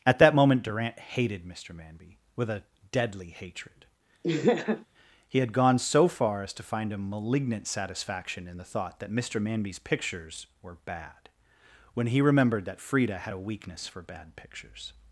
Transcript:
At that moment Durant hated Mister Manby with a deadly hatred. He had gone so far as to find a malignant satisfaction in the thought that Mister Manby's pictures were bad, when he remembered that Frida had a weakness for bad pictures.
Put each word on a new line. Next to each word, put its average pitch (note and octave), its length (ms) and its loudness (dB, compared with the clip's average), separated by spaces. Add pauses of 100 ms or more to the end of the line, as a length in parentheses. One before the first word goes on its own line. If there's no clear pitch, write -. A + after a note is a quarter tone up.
At B2+ 140 6
that D#3 160 10
moment C#3 280 6
Durant A2+ 360 -4
hated G#2 460 -4
Mister F2+ 280 -14
Manby E2 440 -18 (180)
with A#2 140 -2
a G#2 140 -6 (280)
deadly G2 460 -2
hatred. - 480 -16 (1400)
He C3 120 0
had A#2+ 140 0
gone B2+ 240 6
so D3+ 300 4
far G#2+ 340 0
as G2 120 -8
to - 100 -14
find A2 300 -4
a G2+ 40 -6
malignant G#2+ 680 -2
satisfaction F#2 800 -8
in F2 100 -12
the F2 60 -12
thought F2+ 360 -6
that - 120 -10
Mister A2+ 280 -2
Manby's G#2 400 -2
pictures - 640 -6 (160)
were F2 240 -16
bad, E2 440 -10 (640)
when A#2+ 120 0
he B2+ 140 2
remembered B2+ 460 4
that F#2 140 -12
Frida A#2 360 0
had G2+ 160 -8
a F#2+ 80 -8
weakness F#2+ 480 -12
for - 160 -14
bad E2 340 -14
pictures. - 580 -16 (180)